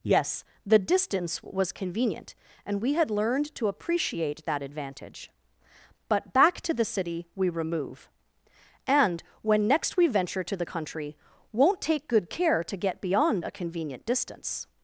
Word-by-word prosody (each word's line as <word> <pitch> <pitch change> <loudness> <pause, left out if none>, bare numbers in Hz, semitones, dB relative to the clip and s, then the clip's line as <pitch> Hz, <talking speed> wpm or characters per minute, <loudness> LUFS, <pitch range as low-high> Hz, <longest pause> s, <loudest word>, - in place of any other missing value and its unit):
Yes, - - +3 0.2
the 215 +1 +6
distance 195 - +3
was 190 -1 -2
convenient; 200 +6 -4 0.3
and 200 -1 -3
we 260 +5 +1
had 320 -5 +1
learned 250 +8 -1
to 225 - -1
appreciate 170 - -2
that 145 -3 -2
advantage. 140 -1 -10 0.8
But 210 +4 -1
back 315 +7 +6
to 330 - -1
the 230 -6 0
city 170 -4 0
we 190 -2 +1
remove; 165 -3 -5 0.8
and, 260 -12 +3 0.2
when 210 -1 +2
next 285 +9 +2
we 350 -1 +6
venture 190 - -1
to 185 +3 -5
the 175 - -3
country, 155 -3 -7 0.3
won't 285 - +3
take 310 -2 -1
good 220 -7 +1
care 325 - +1
to 195 - -5
get 190 0 -3
beyond 195 - +1
a - - -6
convenient 165 -8 -7
distance. 245 +2 0
200 Hz, 155 wpm, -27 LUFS, 170-260 Hz, 0.8 s, the